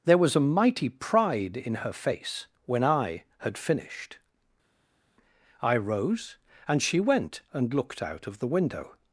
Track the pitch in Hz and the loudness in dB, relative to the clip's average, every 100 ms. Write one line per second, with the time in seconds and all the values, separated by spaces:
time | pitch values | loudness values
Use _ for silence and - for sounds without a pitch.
0 | - 180 165 156 143 170 240 247 131 - | 6 6 6 4 4 4 2 2 -6 -6
1 | - 220 208 117 95 113 123 110 117 - | 2 2 4 0 -4 -6 -6 -4 -6 -4
2 | - 90 - - - _ - 120 131 156 | -4 -4 -8 -10 -14 _ -4 0 2 2
3 | 101 82 _ _ 110 101 - 160 - - | 0 -6 _ _ -6 -4 0 -2 -2 -16
4 | - - _ _ _ _ _ _ _ _ | -16 -20 _ _ _ _ _ _ _ _
5 | _ _ _ _ _ _ 117 120 101 104 | _ _ _ _ _ _ 0 0 0 -2
6 | 127 226 - - _ - - 147 - 170 | 0 -2 -6 -18 _ -14 -2 0 2 0
7 | 214 262 - - _ 147 120 139 123 - | 2 2 0 -10 _ -4 0 0 -2 -6
8 | 90 80 - 101 123 175 151 90 71 - | -8 -6 -10 -6 -2 0 0 -4 -12 -18
9 | _ | _